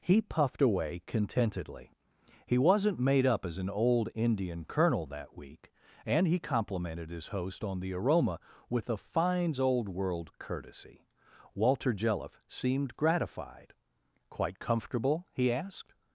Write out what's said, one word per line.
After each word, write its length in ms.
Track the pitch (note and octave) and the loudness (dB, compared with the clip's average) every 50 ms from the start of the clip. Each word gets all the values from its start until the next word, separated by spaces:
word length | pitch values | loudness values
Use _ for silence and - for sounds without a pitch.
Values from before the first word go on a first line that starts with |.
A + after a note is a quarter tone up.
He 200 | - - F#3 A3 | 4 4 4 4
puffed 400 | A3 _ - E3+ D3 C3+ - - | 4 _ 0 0 0 0 2 2
away 420 | C#3+ B2 G2+ F2+ D#2+ D2+ D#2+ F2+ _ | 2 4 4 2 0 -2 -4 -6 _
contentedly. 840 | - - A2 G#2+ - - B2+ A#2+ A2 - F#2+ E2+ - - B1+ B1 - _ _ _ _ _ _ _ - - - _ | -2 0 0 0 2 2 2 2 2 0 -4 -6 -6 -10 -14 -14 -18 _ _ _ _ _ _ _ -20 -20 -20 _
He 120 | - B2 | 0 2
wasn't 420 | B2 C3 E3 G3 G#3+ F#3+ G#3+ E3+ B2 | 4 6 6 4 6 4 2 2 2
made 260 | B2 C3+ C#3 C#3 B2+ | 2 4 4 4 4
up 200 | C3 A#2 G2+ - | 4 2 2 0
as 120 | F2+ D#2+ | -4 -4
an 120 | F#2 F#2 F#2+ | -2 -4 -2
old 400 | F#2+ G2+ A2+ B2 B2 A#2+ A2 - - | 0 2 2 4 4 2 2 0 -2
Indian 500 | A2+ A2+ A#2 A2+ G2 F#2+ F2 E2+ E2+ D2+ | 0 2 2 2 2 0 -4 -4 -6 -8
colonel 400 | - - D3 E3 E3+ C3 F#2 D#2+ | -4 0 2 2 2 2 0 -2
that 320 | C#2 C#2 D2 C#2+ - - | -6 -8 -10 -10 -12 -14
week, 340 | - D2 C#2 D2 _ - - _ _ _ - - - - | -14 -14 -14 -16 _ -20 -20 _ _ _ -20 -20 -12 -4
and 220 | A2 A2+ D#3+ G3 | 0 2 2 2
he 120 | E3 E3+ F3+ | 2 0 0
complimented 720 | - - C#3+ A#2+ G#2+ - G2 F2 F2 E2+ D#2+ E2+ E2 D#2+ | -2 0 0 0 0 0 -2 -4 -2 -4 -4 -6 -6 -6
his 180 | E2+ E2+ - | -8 -8 -8
host 360 | - - G2 F2+ F#2+ F#2 - - | -6 -4 -4 -4 -4 -4 -6 -6
on 160 | G2+ F#2+ F#2 | -4 -4 -4
the 140 | F#2 F#2+ F#2 | -4 -4 -4
aroma 460 | F2+ G2+ C3 D#3 F3 C#3 G2+ E2+ - _ - - - - _ | -2 0 2 2 2 2 0 -2 -4 _ -20 -20 -20 -8 _
with 200 | A#2+ A#2 - - | -2 -2 0 -2
a 80 | A2+ | -6
fines 600 | G3+ - _ _ E3 E3+ F3+ F3+ F3+ F3 E3 D3 B2+ | -6 -6 _ _ 0 0 2 0 0 0 -2 0 0
old 280 | C3 C3 B2+ B2 A2+ | 2 2 2 0 -2
world 500 | G2 F2 F2+ G2 F#2 F2+ E2+ E2+ - _ _ | -2 -4 -2 -2 0 -2 -2 -6 -10 _ _
courtesy. 680 | - - F2+ D2+ C2 B1+ - - - - A#1+ - _ _ _ _ _ _ - - - - _ | -6 -6 -6 -6 -6 -10 -16 -16 -18 -18 -20 -20 _ _ _ _ _ _ -20 -20 -20 -12 _
Walter 400 | G2 G#2+ B2 C#3 - - C3+ A2 | 0 2 2 2 2 0 0 0
Jelliffe 460 | F2+ G#2+ A2+ G#2 D#2+ C2+ - - _ _ | 2 2 0 0 0 -4 -8 -14 _ _
seemed 500 | _ - - - B2+ C3 C#3 C#3+ B2 - | _ -10 -4 -2 0 0 0 -2 -4 -2
gratified. 760 | - D3 D#3+ E3+ E3 A#2 - - - D2+ B1 B1+ - - _ - _ _ _ _ _ _ _ _ _ _ _ | 0 2 2 2 2 -2 -4 -6 -10 -10 -10 -12 -18 -20 _ -20 _ _ _ _ _ _ _ _ _ _ _
'Quite 300 | - - F#2+ E2+ G2 _ | -4 -4 -4 -4 -4 _
comfortable?' 680 | - - A#2 A2+ - - - A#2 A2+ C3+ D3+ E3+ F3+ _ _ | -2 0 0 0 0 -2 -4 -2 0 0 0 0 -4 _ _
he 180 | - B2+ B2 | 0 0 2
asked. 420 | A#2 C3+ F3+ G3 - - - _ - _ _ _ | 2 0 -4 -8 -12 -14 -16 _ -20 _ _ _